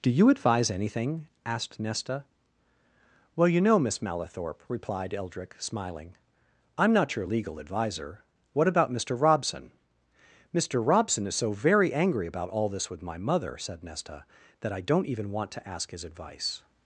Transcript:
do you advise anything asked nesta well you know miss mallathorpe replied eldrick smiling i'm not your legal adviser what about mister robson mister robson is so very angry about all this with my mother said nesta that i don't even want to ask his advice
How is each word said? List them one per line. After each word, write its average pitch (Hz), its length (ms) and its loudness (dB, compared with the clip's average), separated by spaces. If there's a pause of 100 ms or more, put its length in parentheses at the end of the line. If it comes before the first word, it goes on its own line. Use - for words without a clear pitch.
do - 80 2
you 160 200 6
advise 117 420 4
anything 117 560 -4 (180)
asked 117 340 -6
nesta 117 460 -4 (1080)
well 170 120 6
you 175 140 6
know 214 160 8
miss 123 220 2
mallathorpe 87 680 -4
replied 98 460 -4
eldrick 92 460 -8
smiling 87 560 -8 (600)
i'm 202 160 4
not 196 240 2
your 98 120 -4
legal 92 340 -2
adviser 82 680 -6 (300)
what 156 140 4
about 170 240 2
mister 123 240 -4
robson 143 560 2 (840)
mister 135 300 0
robson 165 420 2
is 101 80 -4
so 110 180 -2
very 156 440 2
angry 143 320 0
about 90 240 -6
all 107 180 0
this 98 220 -6
with 87 100 -10
my 85 160 -8
mother 95 400 -4
said 85 260 -12
nesta 80 420 -14 (360)
that 107 120 -4
i 92 80 -4
don't 151 260 2
even 104 240 -6
want 104 220 -4
to - 140 -12
ask 87 220 -8
his 87 160 -12
advice 78 560 -10 (240)